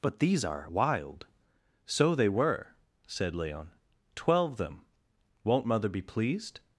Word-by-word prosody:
"But 140 - -2
these 170 +1 +3
are 75 0 -5
wild." 85 - -1 0.6
"So 160 +3 +4
they 110 -6 +4
were," 100 - 0 0.3
said 90 -3 -4
Leon. 80 -1 -6 0.4
"Twelve 165 -5 +2
them. 75 -8 -7 0.6
Won't 120 +3 +2
mother 110 -2 +1
be 95 -1 -5
pleased?" 120 - -3
110 Hz, 135 wpm, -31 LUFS, -, 0.6 s, So